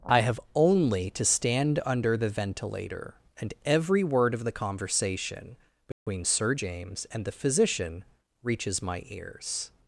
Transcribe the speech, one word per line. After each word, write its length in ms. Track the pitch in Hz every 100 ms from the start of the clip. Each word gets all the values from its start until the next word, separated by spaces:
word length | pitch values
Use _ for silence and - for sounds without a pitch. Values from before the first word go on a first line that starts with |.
I 160 | - 123
have 180 | 117 117 -
only 540 | 151 165 196 143 98 90
to 120 | -
stand 560 | 107 - 123 123 147 147
under 320 | - 123 117 113
the 120 | 110
ventilator, 840 | 107 101 95 104 98 95 90 - - _ -
and 140 | 110 -
every 380 | 143 156 165 196
word 300 | 185 131 120
of 100 | 113
the 80 | 113
conversation 1040 | - 104 98 95 - 101 95 - - - - _ _ _
between 380 | - - 92
Sir 300 | 87 - 110
James 520 | 139 98 87 92 98 -
and 140 | 113
the 80 | 104
physician 720 | - 139 147 220 - 85 85 - _ _ _
reaches 400 | 120 117 104 92
my 220 | 92 87 -
ears. 640 | 95 87 - - - - _